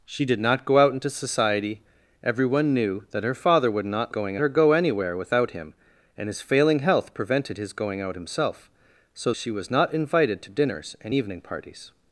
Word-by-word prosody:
She 145 - -3
did 125 -4 +1
not 125 +4 +1
go 135 0 +6
out 140 -1 +7
into 135 +2 -4
society; 110 -6 -1 0.4
everyone 130 +4 +1
knew 105 -5 -1
that 105 - -4
her 125 +3 -1
father 165 -4 +4
would 105 -2 -3
not 105 +3 -4
going 100 -2 -5
her 150 - +3
go 155 +1 +5
anywhere 100 - +1
without 120 +6 0
him, 80 -3 -13 0.4
and 105 - -7
his 105 - -7
failing 145 +2 +3
health 190 +6 +1
prevented 135 -1 -2
his 105 -1 -8
going 100 -2 -5
out 95 -1 -6
himself, 85 -2 -5 0.4
so - - -1
she 115 - -6
was 100 0 -7
not 135 - +2
invited 155 - +1
to - - -16
dinners 140 +5 -2
and 110 +5 -5
evening 100 -11 -2
parties. - - -12
120 Hz, 195 wpm, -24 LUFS, 105-140 Hz, 0.4 s, out